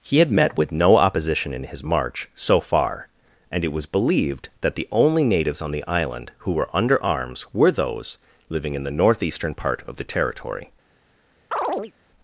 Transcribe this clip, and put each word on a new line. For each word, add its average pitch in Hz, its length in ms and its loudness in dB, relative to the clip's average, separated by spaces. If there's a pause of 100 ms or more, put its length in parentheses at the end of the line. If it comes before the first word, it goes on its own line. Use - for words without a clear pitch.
He 143 140 2
had 143 140 4
met - 260 2
with 76 140 0
no 87 260 6
opposition 80 560 0
in 65 120 -8
his 69 180 -12
march, 73 500 -2
so - 260 2
far, - 500 -2 (420)
and 87 120 -2
it 80 80 0
was 76 140 -4
believed 101 640 0 (120)
that - 120 0
the - 180 -6
only 156 320 4
natives 82 380 0
on 76 100 -6
the 76 140 -6
island 69 540 -4
who 92 140 -2
were 78 220 -2
under 120 280 2
arms 65 500 -2
were 131 180 4
those 60 460 -4 (320)
living 76 240 -4
in 69 100 -4
the 69 80 -4
northeastern 85 600 2
part - 340 -4
of - 100 -12
the - 80 -8
territory. 58 680 -4 (1500)